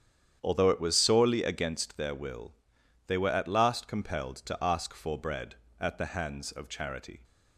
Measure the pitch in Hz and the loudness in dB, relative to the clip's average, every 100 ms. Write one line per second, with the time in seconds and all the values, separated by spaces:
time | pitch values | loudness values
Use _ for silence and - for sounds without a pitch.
0 | _ _ _ _ 87 87 95 82 82 - | _ _ _ _ -2 4 6 4 2 4
1 | - 113 120 120 - 87 85 80 - - | 6 6 6 4 0 -2 -4 -2 -6 -4
2 | 73 69 69 60 57 _ _ _ _ _ | -4 -4 -8 -10 -14 _ _ _ _ _
3 | - 92 95 95 87 104 117 120 - 107 | -4 0 2 0 0 4 4 2 -6 -6
4 | - 82 65 67 - - 90 82 - - | -4 -6 -6 -10 -10 -2 0 0 -4 -8
5 | 80 76 78 69 60 - _ _ 90 - | -6 -4 -4 -6 -8 -16 _ _ -6 -4
6 | 82 92 78 69 69 - 71 - 71 64 | -6 -4 -6 -6 -10 -12 -12 -8 -8 -8
7 | - - - _ _ | -12 -20 -20 _ _